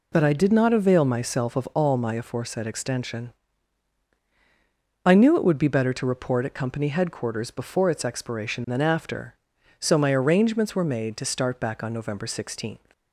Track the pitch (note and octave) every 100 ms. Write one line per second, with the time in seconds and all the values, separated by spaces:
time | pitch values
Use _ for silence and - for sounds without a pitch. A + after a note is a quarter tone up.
0 | _ E3+ D3 D3 F#3+ A3 A3+ A#3 F#3+ F3+
1 | C3+ A#2 A#2+ C3+ A#2+ C3 - - D3+ B2+
2 | A#2 A#2 - A#2 A#2 - A2 - - B2+
3 | B2 A#2 A#2+ _ _ _ _ _ _ _
4 | _ _ _ _ _ _ _ _ _ _
5 | F#3 F#3 C4 E4+ F#3 D3 D3 C3+ B2+ B2+
6 | B2+ B2 - B2 C3 - B2+ C#3+ D3 D3
7 | F3+ - A#2 A2 A2+ - - F#3 F#3 D3+
8 | B2 - - A2+ G#2+ - A#2+ B2 D3+ D#3+
9 | - A2+ A#2+ _ _ _ _ _ - D#3+
10 | C#3+ C3+ C3 F3+ A3+ A3 G#3+ F#3+ E3+ A#2
11 | A2+ G#2+ C#3 - B2+ B2+ A2+ A2 A2 A2+
12 | A2 G2+ A2+ - G#2 - A2+ - _ _
13 | _